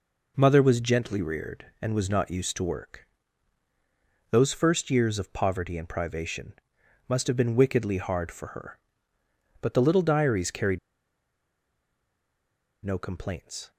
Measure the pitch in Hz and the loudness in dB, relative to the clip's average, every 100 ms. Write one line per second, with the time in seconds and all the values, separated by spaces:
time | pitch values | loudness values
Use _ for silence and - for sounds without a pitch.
0 | _ _ _ - 139 143 135 120 120 120 | _ _ _ 2 6 8 6 4 2 0
1 | 120 101 80 78 - - - _ 110 107 | 0 -4 -4 -6 -8 -14 -18 _ -4 -2
2 | 92 101 - 90 - - 90 64 - - | 0 0 -2 -4 -6 -4 -4 -4 -8 -20
3 | _ _ _ _ _ _ _ _ _ _ | _ _ _ _ _ _ _ _ _ _
4 | _ _ _ 113 135 - 160 170 - 127 | _ _ _ 2 2 2 2 2 0 2
5 | 113 104 92 - 98 92 85 85 85 - | 2 -2 -8 -2 -2 -2 -6 -8 -6 -6
6 | 85 80 80 - - - _ _ _ _ | -6 -6 -8 -10 -12 -20 _ _ _ _
7 | - 127 - 127 120 113 131 123 104 92 | -4 -2 0 0 2 4 4 2 0 -4
8 | - 90 82 - 76 - - - _ _ | -2 -4 -6 -12 -14 -14 -16 -20 _ _
9 | _ _ _ _ _ _ 120 - 131 185 | _ _ _ _ _ _ -2 2 4 2
10 | 160 151 147 107 85 - 101 92 _ _ | 2 2 2 0 -2 -2 -2 -2 _ _
11 | _ _ _ _ _ _ _ _ _ _ | _ _ _ _ _ _ _ _ _ _
12 | _ _ _ _ _ _ _ _ 98 95 | _ _ _ _ _ _ _ _ -6 -6
13 | - 90 - 85 _ - - | -6 -8 -8 -10 _ -16 -16